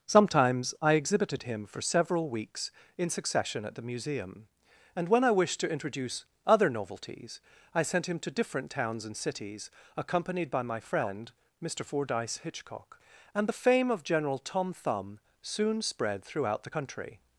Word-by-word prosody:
Sometimes 135 -11 +6
I 155 0 +7
exhibited 155 -1 +2
him 110 -4 -6
for 95 - -10
several 170 -2 +2
weeks 110 -4 -5 0.3
in 175 -1 0
succession 110 - -1
at - - -8
the 140 - -9
Museum, 120 -4 -6 0.5
and 175 -1 -2
when 235 +6 +6
I 250 - +7
wished 185 -6 +3
to - - +1
introduce 135 -5 -4 0.2
other 210 -5 +7
novelties 105 -6 -9 0.4
I 165 - +4
sent 180 +2 0
him 175 - -1
to - - -6
different 155 - -2
towns 115 -1 -3
and 110 -1 -10
cities, 105 -2 -6 0.3
accompanied 175 -1 -1
by 130 -3 0
my 115 -2 -4
friend, 115 - -3 0.3
Mister 165 -1 -4
Fordyce 115 -6 -2
Hitchcock, 305 - -11 0.4
and 210 +2 +1
the 230 - +1
fame 250 +1 +5
of 210 -10 0
General 150 -4 +1
Tom 185 +5 -2
Thumb 100 - -4 0.2
soon 220 +1 0
spread 100 - -1
throughout - - -2
the - - -12
country. - - -7
155 Hz, 160 wpm, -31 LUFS, 115-185 Hz, 0.5 s, I